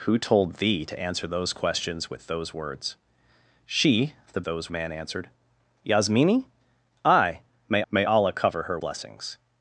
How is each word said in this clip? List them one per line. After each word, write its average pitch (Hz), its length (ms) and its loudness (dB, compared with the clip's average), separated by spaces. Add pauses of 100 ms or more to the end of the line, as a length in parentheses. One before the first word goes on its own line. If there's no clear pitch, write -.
Who 110 120 4
told 101 380 4
thee 98 300 0
to - 140 -10
answer 90 280 -6
those 87 260 -4
questions 82 560 -4
with - 160 -12
those 82 300 -6
words?" 73 400 -10 (720)
"She!" 135 480 2 (180)
the 95 80 -4
those 82 300 -6
man 82 220 -6
answered. 80 380 -8 (560)
"Yasmini?" 113 640 4 (580)
"Aye! 120 380 4 (260)
May 104 120 2 (100)
may 98 120 2
Allah 101 300 4
cover 85 300 0
her 85 160 -4
blessings!" 69 580 -10 (240)